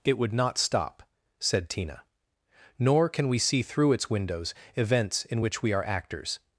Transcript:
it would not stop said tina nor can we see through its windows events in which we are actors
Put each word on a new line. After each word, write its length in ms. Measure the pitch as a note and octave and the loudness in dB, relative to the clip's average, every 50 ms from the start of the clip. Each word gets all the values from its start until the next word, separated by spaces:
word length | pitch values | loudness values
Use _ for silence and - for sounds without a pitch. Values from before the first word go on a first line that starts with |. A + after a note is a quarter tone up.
| _ | _
it 140 | C#3+ C3+ | 0 0
would 160 | A2 A#2+ A2 G#2+ | 2 0 0 0
not 240 | B2 B2+ B2+ - | 0 0 0 0
stop 460 | - - - - G#2+ D#2+ - - - - _ _ _ _ _ _ _ | -2 -2 0 0 0 0 -2 -8 -16 -20 _ _ _ _ _ _ _
said 300 | - - - G2 E2+ - | -4 -2 0 -2 -2 -4
tina 340 | - G2 F#2 D2+ C2+ - _ _ _ _ _ _ _ _ _ _ _ - - - _ - | -6 -6 -6 -6 -8 -14 _ _ _ _ _ _ _ _ _ _ _ -20 -20 -20 _ 0
nor 300 | B2 C3 C#3+ D#3 E3 D#3+ | 2 4 6 4 4 2
can 200 | - - C#3+ C3 | 0 -2 0 0
we 80 | B2 | 0
see 240 | A#2 - - - C3 | 0 0 0 0 0
through 320 | A#2 - - D3 D3 D3 B2+ | -2 -2 0 2 4 4 4
its 160 | A2 - - | 2 0 -2
windows 440 | A2 G2+ G2 F#2 F2 E2+ F2 - - - - - _ | -2 -2 0 -2 -4 -6 -6 -8 -10 -12 -20 -8 _
events 500 | - A#2 G#2 B2+ B2 G#2+ F#2+ - - - | -2 0 2 2 2 2 0 -4 -6 -4
in 160 | - B2 A2+ | -4 -2 -2
which 220 | A2 A2 - - | 0 -2 -2 -2
we 100 | - A2 | -2 0
are 120 | G2+ G2 - | 0 0 -2
actors 560 | G#2 G2+ F#2 - _ - D2 - - - - _ _ _ | -2 -4 -4 -4 _ -10 -8 -8 -8 -10 -10 _ _ _